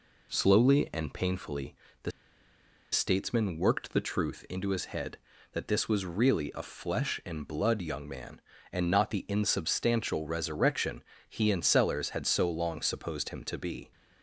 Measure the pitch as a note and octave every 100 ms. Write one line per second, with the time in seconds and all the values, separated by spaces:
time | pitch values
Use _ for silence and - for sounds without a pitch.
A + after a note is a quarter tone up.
0 | _ _ _ - G2 G2 B2+ C#3 - E2
1 | D#2 - F#2 F#2 - C#2+ C#2 _ - _
2 | - - _ _ _ _ _ _ _ -
3 | - F#2+ - A#2+ G#2 D#2+ F#2+ B2+ - -
4 | - - D#2 - - F#2+ G2 F#2+ - E2+
5 | C#2 - _ - - - - G#2 - G#2
6 | F#2 E2+ B2+ F#2+ C#2+ - - - F2 F#2+
7 | C#3 - - D#2 D2 D2+ G#2 A2+ E2 D2
8 | D2 C2+ A#1 - _ - - F2+ F2 G2
9 | G#2 G2+ - G2+ G#2 - D#2+ - A#2 A#2
10 | - E2 D#2 E2 D#2+ D2+ C3+ C#3 - A#1
11 | _ - _ - G#2+ G2 - C3+ G2 D2
12 | - E2+ C#2+ - F2+ D#2+ E2+ D#2 - D2+
13 | - D2+ - D2+ - D#2+ F2+ - - _
14 | _ _